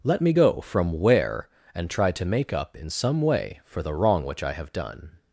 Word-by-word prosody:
Let 170 +2 +1
me 170 -1 +4
go 165 +1 +5
from 85 -2 -2
where 115 +6 +3 0.3
and 85 0 -6
try 95 0 +2
to 90 - -6
make 120 +9 -1
up - - -5
in 80 0 -12
some 130 - 0
way 155 0 0
for - - -8
the 75 - -6
wrong 100 -2 +3
which 70 0 -8
I - - -3
have - - -11
done!" 85 0 -10
95 Hz, 225 wpm, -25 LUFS, 85-140 Hz, 0.3 s, go